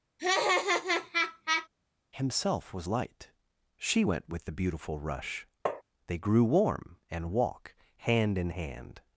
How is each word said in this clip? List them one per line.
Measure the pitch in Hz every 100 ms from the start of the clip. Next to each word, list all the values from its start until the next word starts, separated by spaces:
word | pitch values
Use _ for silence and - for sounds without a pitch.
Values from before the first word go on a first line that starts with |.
| _ _ 359 381 - 370 392 359 370 339 - 339 330 - - 330 - _ _ _ _
Himself | - 135 - 196 117 -
was | 92 85
light; | 117 101 _ - _ _ _ _ _
she | - 226
went | 196 85 -
with | 82
the | -
beautiful | 78 92 80 - 76
rush. | 76 67 - - - _ - - _ _ -
They | 87
grew | 104 110
warm, | 117 165 196 73 - - _
and | 85 82
walk | 104 110 - - _ _ _
hand | - 117 107 92
in | 87
hand. | 90 76 60 62 - _